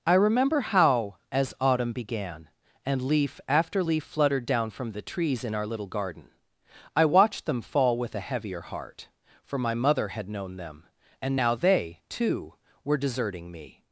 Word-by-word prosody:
I 175 +2 +5
remember 250 +10 +4
how, 130 - +4
as 135 0 0
autumn 125 -3 +2
began, 100 - -6 0.3
and 135 -1 -1
leaf 145 0 +1
after 165 +7 +2
leaf 160 -3 0
fluttered 140 -5 +1
down 115 -4 +1
from 120 -1 -7
the 105 0 -8
trees 150 - -2
in 110 -3 -3
our 105 0 -2
little 105 -2 -6
garden, 95 -4 -6 0.7
I 160 - +7
watched 195 +7 +5
them 125 - -1
fall 125 -1 +2
with 120 -3 -4
a 100 - -3
heavier 105 -8 -5
heart, - - -11 0.3
for 140 - -5
my 115 -2 0
mother 130 -1 +2
had 105 0 -7
known 95 -3 -7
them, 80 -3 -12 0.4
and 135 0 -1
now 120 -3 +2
they, 100 - +2
too, - - -2 0.3
were 150 +1 +1
deserting 110 -11 -3
me. 80 -3 -15
125 Hz, 175 wpm, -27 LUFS, 105-150 Hz, 0.7 s, I